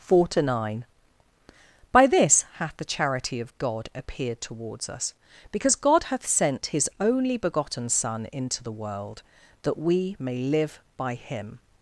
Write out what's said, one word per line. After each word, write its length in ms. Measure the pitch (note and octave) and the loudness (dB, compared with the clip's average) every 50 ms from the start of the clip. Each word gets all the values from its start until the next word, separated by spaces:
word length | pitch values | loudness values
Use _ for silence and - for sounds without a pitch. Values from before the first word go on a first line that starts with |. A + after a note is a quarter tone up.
| - | 4
Four 240 | - F#3+ F3+ F3 E3+ | 6 6 6 6 6
to 120 | - F3 | 2 0
nine. 440 | D3+ C3+ B2+ A2+ A2 G#2+ G#2+ A2+ B2 _ _ _ _ _ _ _ _ _ _ _ _ - _ - - _ _ _ - _ | 2 2 0 0 -2 -4 -6 -6 -10 _ _ _ _ _ _ _ _ _ _ _ _ -20 _ -20 -20 _ _ _ -14 _
By 160 | - B3 C4+ | 6 6 8
this 380 | C4 D#4+ F#4 A3+ D3+ - - - - - | 8 6 4 6 6 4 2 2 -2 -8
hath 200 | - E3+ D#3 - | -8 -8 -8 -6
the 80 | - D3+ | -10 -8
charity 540 | - - - D#3 C#3 C3+ B2+ - - C3+ A#2 | -8 -2 -2 0 0 0 -2 -4 -6 -6 -6
of 180 | A#2 A#2+ _ _ | -6 -8 _ _
God 300 | C#3+ B2+ A2 A2+ A2 - _ | -2 -2 -2 -4 -8 -10 _
appeared 480 | - - - - - C3+ A#2+ A#2 _ | -12 -12 -12 -8 -6 -4 -4 -4 _
towards 480 | - - A#2+ A2+ A#2 A2 A2 A2 - - | -8 -12 -10 -10 -10 -10 -8 -10 -10 -10
us, 240 | - B2+ - - - _ _ _ - - - - | -8 -8 -8 -8 -8 _ _ _ -20 -20 -16 -8
because 240 | - G#3 - C4+ - | -8 0 2 2 2
God 280 | - - C#4+ D4+ F4 - | 4 4 4 4 4 4
hath 220 | - C4+ B3+ - | 0 -6 -6 -2
sent 400 | - - - F3+ D3 C3 A#2+ - | -2 0 2 2 2 0 -2 -4
his 240 | - - D3+ - - _ - | -2 -2 -2 -2 -2 _ 0
only 360 | G3 A3 B3+ C4 C4 B3+ B3+ | 0 2 2 2 0 0 -2
begotten 540 | A3+ - F3 - D#3 C#3+ - - C3 A#2+ A#2+ | 0 -2 0 0 0 -2 -2 -6 -6 -4 -2
Son 360 | - - - A#2 A2+ A2 A2+ - | -2 0 0 -2 -4 -4 -8 -8
into 300 | - C#3+ B2+ B2 - - | -6 -6 -4 -4 -4 -6
the 100 | B2 A#2 | -6 -10
world, 520 | A2 G#2+ A2 G#2 G2+ G2+ G2+ G2+ G#2+ - - _ _ _ - - _ _ - | -10 -8 -8 -6 -6 -6 -8 -10 -12 -16 -20 _ _ _ -20 -20 _ _ -4
that 140 | D3 - - | -2 -2 0
we 380 | D3+ E3+ F3 F#3 F#3 F#3+ G3 - | 2 2 2 2 0 -2 -6 -6
may 180 | C3 B2+ B2 | -6 -4 -4
live 440 | B2 B2+ C3+ C#3+ D#3 D#3 D3 - - _ _ _ | -2 -2 0 2 2 0 0 -6 -16 _ _ _
by 180 | - C3 B2+ A#2+ | -6 -6 -6 -6
him. 440 | A#2+ - - C#3 A2 G2 G#2 B2 B2 _ _ _ _ | -8 -10 -10 -10 -10 -10 -12 -16 -18 _ _ _ _